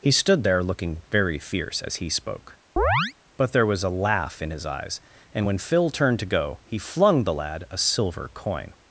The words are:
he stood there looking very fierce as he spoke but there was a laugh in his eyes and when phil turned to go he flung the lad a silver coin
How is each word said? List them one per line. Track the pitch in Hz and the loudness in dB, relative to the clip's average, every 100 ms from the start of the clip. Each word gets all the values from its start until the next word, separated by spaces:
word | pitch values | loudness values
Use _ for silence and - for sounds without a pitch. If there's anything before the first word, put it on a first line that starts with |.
he | 143 | 4
stood | 135 - 190 | 2 4 4
there | 101 92 | 4 2
looking | 90 92 85 80 - | 2 -2 -4 -4 0
very | 107 92 76 | 2 2 -2
fierce | - 95 76 - | -4 -6 -4 -6
as | - - | -8 -6
he | 85 | -4
spoke | - - - - - _ - 523 988 - - _ - | -4 -6 -12 -14 -20 _ 0 2 2 -2 -8 _ -2
but | 131 | 2
there | 127 110 | 4 4
was | 98 | 2
a | 95 | 0
laugh | 92 101 104 80 - | 0 0 0 -2 -6
in | 80 | -8
his | 78 | -6
eyes | 78 69 - - - - - | -6 -8 -8 -12 -14 -20 -8
and | - | -4
when | 101 98 | -2 -2
phil | - 170 170 | 2 2 2
turned | - 139 117 | 2 2 2
to | |
go | 92 95 73 - | 0 0 -2 -8
he | - 107 | -8 -8
flung | - 160 202 156 | -6 4 4 4
the | 95 | 2
lad | 76 76 80 85 | -2 -4 -8 -8
a | - | -4
silver | - - 98 80 69 | -2 0 -2 -2 -10
coin | - 107 80 53 - _ | -8 -6 -6 -8 -18 _